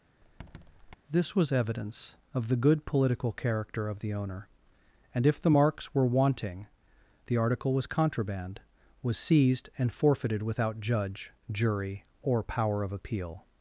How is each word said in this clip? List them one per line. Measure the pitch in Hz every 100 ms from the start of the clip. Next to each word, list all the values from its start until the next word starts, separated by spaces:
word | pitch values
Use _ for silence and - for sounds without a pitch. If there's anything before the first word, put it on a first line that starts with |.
| _ _ - _ - - - - - - _
This | 160 170 202
was | 156
evidence | 131 113 113 107 - - - _
of | 131 113
the | 123
good | 135 156
political | - 139 131 120 120
character | - 123 110 104 - 107
of | 104
the | 107
owner; | 104 101 92 - _ _ _ _ _ _
and | 123
if | 131 147
the | 170
marks | 147 147 - -
were | 139 127
wanting | 127 139 131 101 90 104 _ _ _ _ _ -
the | 117
article | 113 123 135
was | 135 -
contraband, | - 160 - 101 98 92 98 _ _ _ _
was | 123 110
seized | - 156 131 127 - -
and | 123
forfeited | - 151 139 120 107
without | 110 110 110 110
judge, | 104 113 98 101 - _ -
jury, | 104 113 101 98 101 _ _
or | 139 120
power | - - 110 104
of | 101
appeal. | 98 - 107 85 87 _ _